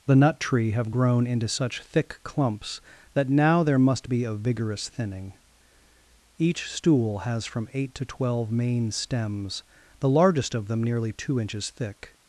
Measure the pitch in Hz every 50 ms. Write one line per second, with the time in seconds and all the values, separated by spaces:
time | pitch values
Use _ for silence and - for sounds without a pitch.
0 | _ - 135 135 143 151 160 - - - 135 120 113 113 107 120 117 110 113 123
1 | 127 123 123 120 120 123 123 117 113 110 - - 139 120 - - - - - 160
2 | 143 _ - - _ - - 147 143 120 107 104 - - - - _ - - -
3 | - _ _ 139 139 127 139 147 151 156 165 175 165 151 139 131 131 131 127 -
4 | - 120 127 120 120 113 107 104 104 123 120 117 117 107 104 98 - - - -
5 | 117 101 95 95 95 95 - _ _ _ _ _ _ _ _ _ _ _ _ _
6 | _ _ _ _ _ _ _ - 165 170 170 - - - - - - 175 151 127
7 | 117 110 104 98 90 120 117 113 107 - - 120 110 110 - 135 135 127 _ -
8 | 131 - - - 131 123 120 120 117 107 113 117 120 123 123 120 117 110 107 -
9 | - - 131 120 113 104 104 101 98 95 - - _ _ _ - _ _ _ _
10 | - 135 135 151 175 196 175 139 120 - - 117 104 101 113 113 113 117 117 117
11 | 113 110 101 - - - 139 123 110 101 - 104 - - _ - 117 104 98 _
12 | - - _ _ _